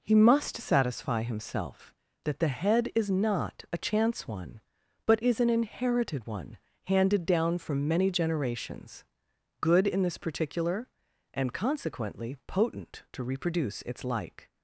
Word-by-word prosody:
He 215 - +3
must 240 +7 +7
satisfy 125 - +1
himself 110 -2 -6 0.3
that 150 -1 -3
the 165 - +3
head 210 - +2
is 220 -3 +1
not 195 +1 0
a - - 0
chance 220 +5 0
one, 105 +1 -9 0.4
but 225 0 +5
is 245 -2 +3
an 240 -1 +4
inherited 230 - 0
one, 105 - -8 0.3
handed 190 0 +3
down 170 -1 +2
from 145 -3 -2
many 180 +4 +3
generations, 160 -9 -3 0.6
good 175 +5 +5
in 195 -1 +2
this 175 -3 -1
particular, 170 - -2 0.4
and 130 -2 -2
consequently 135 - -3
potent 215 +5 -2
to 130 - -6
reproduce 135 - -2
its 125 +1 -8
like. 125 -3 -5
170 Hz, 135 wpm, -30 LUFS, 130-215 Hz, 0.6 s, must